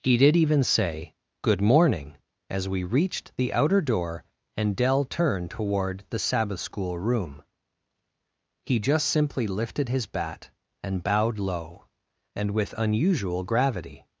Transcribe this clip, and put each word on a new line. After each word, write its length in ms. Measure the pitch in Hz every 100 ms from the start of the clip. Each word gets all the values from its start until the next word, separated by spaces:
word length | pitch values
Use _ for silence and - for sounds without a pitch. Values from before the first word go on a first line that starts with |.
He 140 | 131 120
did 180 | 139
even 280 | 170 151 147
say" 500 | 127 - 92 78 82 _ _ _
Good 180 | 117 92
morning" 560 | 104 143 170 85 73 - _ _ _
as 180 | 95 95
we 160 | 95
reached 500 | 90 123 185 - - -
the 160 | 123
outer 280 | 117 147 196
door 420 | 143 104 85 85 _ _ _ -
and 180 | 107
Dell 300 | 101 123 135
turned 460 | 139 - 165 98 87
toward 520 | - 104 101 95 95 -
the 100 | 120
Sabbath 400 | - 123 107 95
school 380 | - - 92 87
room. 460 | 101 120 82 71 _ _ _ _ _ _ _ _ _ _ _ _
He 140 | - 123
just 280 | 117 156 -
simply 400 | 156 147 - 107
lifted 420 | 98 117 - 123
his 180 | 131 110
bat 420 | 92 82 82 - _ _ _
and 200 | 98 95
bowed 340 | 95 104 110 107
low, 480 | 95 87 80 82 _ _ _ _ _
and 160 | - 104
with 220 | 107 101 -
unusual 680 | 110 107 175 160 95 90
gravity. 640 | 92 113 135 117 82 - _ _